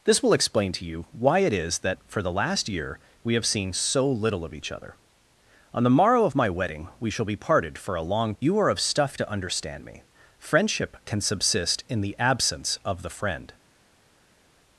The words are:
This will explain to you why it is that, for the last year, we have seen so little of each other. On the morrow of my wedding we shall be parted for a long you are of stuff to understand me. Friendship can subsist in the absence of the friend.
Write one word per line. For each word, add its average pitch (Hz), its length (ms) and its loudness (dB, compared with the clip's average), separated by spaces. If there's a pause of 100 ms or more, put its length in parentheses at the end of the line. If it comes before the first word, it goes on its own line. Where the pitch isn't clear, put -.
This 214 200 6
will 226 100 8
explain 107 400 2
to 90 120 -6
you 82 260 -8
why 135 280 4
it 185 140 4
is 85 260 -2
that, 92 280 -2
for 107 160 -4
the 90 80 -2
last 120 360 -2
year, 73 300 -6 (260)
we 117 120 2
have 113 100 0
seen 95 260 0
so 135 380 0
little 107 340 0
of 78 100 -10
each 73 180 -10
other. - 240 -12 (800)
On 120 80 2
the 123 80 6
morrow 214 340 6
of 151 80 0
my 131 160 2
wedding 85 400 -4 (100)
we 113 120 -4
shall 113 140 -4
be 104 100 -4
parted 95 420 0
for - 160 -6
a 82 160 -4
long 110 300 0
you 180 180 2
are 180 120 2
of 101 100 0
stuff - 380 -2
to - 140 -4
understand 87 540 -6
me. - 200 -18 (340)
Friendship - 680 0
can - 160 -2
subsist - 720 0
in 110 120 0
the 101 180 -4
absence 120 680 0
of 92 160 -4
the 87 80 -8
friend. 80 440 -6 (1300)